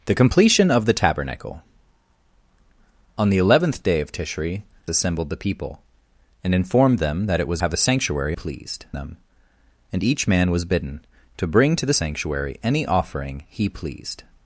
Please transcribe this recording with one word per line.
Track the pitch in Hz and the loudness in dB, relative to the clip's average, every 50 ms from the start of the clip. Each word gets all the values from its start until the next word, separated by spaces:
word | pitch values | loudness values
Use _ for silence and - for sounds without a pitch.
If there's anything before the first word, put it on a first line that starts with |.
| _ | _
THE | - 104 | -2 2
COMPLETION | - 123 131 - 175 214 220 - - 196 180 | 4 4 4 6 6 6 6 6 4 4 4
OF | 131 120 107 | 4 2 2
THE | 117 107 | 2 2
TABERNACLE | - - 82 76 - 69 67 62 - - - - 80 _ _ _ _ _ _ _ _ _ _ _ _ _ _ _ _ _ _ _ _ _ _ _ _ _ _ _ _ _ _ _ - | 2 2 0 0 0 -4 -6 -8 -10 -12 -14 -14 -14 _ _ _ _ _ _ _ _ _ _ _ _ _ _ _ _ _ _ _ _ _ _ _ _ _ _ _ _ _ _ _ 0
On | 107 101 | 2 2
the | 98 | 4
eleventh | 95 92 98 120 156 175 160 123 - _ | 4 6 6 6 6 4 2 -2 0 _
day | 98 85 78 | 0 0 0
of | 73 - | -2 -4
Tishri | - - 82 - - - 78 82 90 104 - _ - _ _ | -6 -8 -8 -8 -6 -6 -6 -4 -6 -8 -10 _ -20 _ _
Assembled | - 82 - - 90 85 80 82 73 | -4 -4 -2 -2 -2 -2 -2 -4 -4
the | 85 - - | -6 -4 -4
people, | 101 90 - - 67 - - _ _ _ _ _ _ _ _ _ _ _ _ - | -6 -4 -4 -8 -10 -10 -14 _ _ _ _ _ _ _ _ _ _ _ _ -2
and | 92 90 | 0 2
informed | 92 90 - - 123 135 131 127 107 | 2 0 2 2 4 4 4 4 2
them | 80 73 73 87 104 | 0 -2 0 -2 -2
that | 104 87 82 | 0 0 0
it | 80 | 0
was | 67 87 80 | -2 -2 -2
Have | 87 82 | 0 -2
a | - - | 0 0
sanctuary | - - 131 131 - - 76 71 69 73 | 0 0 0 0 -2 -2 -2 -2 -2 -4
pleased | 87 - - 82 69 - - - - - - _ | -4 -6 -6 -10 -10 -10 -12 -14 -14 -14 -14 _
them, | - 71 76 85 85 - _ _ _ _ _ _ _ _ _ _ _ _ _ _ | -10 -10 -10 -12 -14 -18 _ _ _ _ _ _ _ _ _ _ _ _ _ _
and | - 90 85 | -6 -2 0
each | 117 151 - - - | 0 -2 0 0 2
man | 98 90 90 90 | 2 4 4 2
was | 87 87 87 | 2 0 0
bidden | 87 92 82 73 67 71 71 _ _ _ _ _ _ _ - | 0 -2 -2 -2 -4 -10 -12 _ _ _ _ _ _ _ -6
to | 95 82 | -6 2
bring | 78 107 135 151 165 | 4 4 4 4 2
to | 156 - | 0 0
the | 131 | -2
sanctuary | 143 - 82 78 73 - - 78 73 71 71 69 - - | 0 0 -2 -4 -4 -6 -4 -4 -4 -2 -4 -6 -8 -4
any | - 113 139 156 143 | -2 0 0 0 0
offering | - 87 92 - - - 69 69 69 67 67 - _ | 0 0 0 0 -2 -6 -8 -6 -6 -10 -12 -14 _
he | - - 107 95 | -4 -4 -4 -4
pleased. | - - - 76 60 - - - - - - _ _ _ _ | -4 -6 -10 -8 -10 -10 -14 -14 -14 -14 -18 _ _ _ _